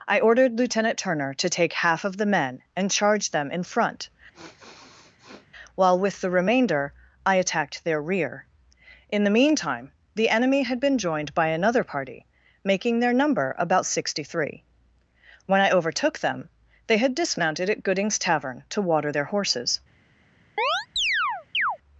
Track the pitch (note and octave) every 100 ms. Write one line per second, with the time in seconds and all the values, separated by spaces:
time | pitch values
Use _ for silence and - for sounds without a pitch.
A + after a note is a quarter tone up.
0 | - G3 A3 A#3 C4 A3+ B3 A3 A3 -
1 | F#3+ D#3 C3+ C#3 F3+ F3 E3 - F3 D#3+
2 | G3+ F#3+ G#3 F#3+ C3 B2+ _ - F#3+ -
3 | G#3 G#3+ - D#3 C#3+ F3 F3 A#3+ G3 -
4 | - _ - - - - - - - -
5 | - _ - - _ - - - F#3 F3+
6 | G3 - F#3 F3+ F#3 B3+ A#3+ D3 C#3+ -
7 | _ _ G3 F#3+ F3+ E3 C#3+ - E3+ D#3
8 | D3+ F#3+ C#3 A2+ - _ _ _ - -
9 | _ G#3 G3+ G#3+ C#4+ D4 D#3+ A#2+ C3 _
10 | _ G3+ A3 A3 B3+ C#4 A#3+ B3+ C#4+ C4
11 | F3 D#3 D3+ - D#3+ D#3+ G3+ A#3+ F3 C#3+
12 | C3 A#2+ _ _ _ _ G3 F#3+ A#3+ A#3
13 | B3 B3 D4 G3+ C3 - E3+ F#3 - -
14 | - - C#3+ E3+ D3 - _ _ _ _
15 | _ _ - - - G3 G3 F3+ D#3+ -
16 | D4+ - C#3+ C#3 - _ _ _ - G#3+
17 | C4 C4 F4 - D#3+ D#3 F3+ G#3+ - F#3+
18 | G#3+ - - D#3 C#3 B2+ - - F#3 D#3
19 | D3 D3 C#3 G3+ F#3+ B2 A#2+ - _ _
20 | _ _ _ _ _ - C5 F5+ A#5 -
21 | C6+ C6+ C6+ G5 - - - F5 _